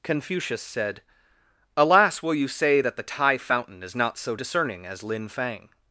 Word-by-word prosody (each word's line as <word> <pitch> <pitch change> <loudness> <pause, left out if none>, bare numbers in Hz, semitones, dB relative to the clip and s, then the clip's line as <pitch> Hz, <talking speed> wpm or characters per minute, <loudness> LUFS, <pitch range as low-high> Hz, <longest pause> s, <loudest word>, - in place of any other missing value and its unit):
Confucius 170 +3 -3
said, - - -5 0.8
'Alas! 185 +6 +7
will 160 0 -1
you 140 -2 0
say 140 +1 +3
that - - -1
the - - -7
T'ai 140 -2 +2
fountain 120 -8 -3
is 90 0 -12
not 120 -2 0
so - - -5
discerning 125 - -3
as 95 +2 -11
Lin 110 0 -6
Fang?' 120 -2 -6
130 Hz, 175 wpm, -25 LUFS, 110-150 Hz, 0.8 s, Alas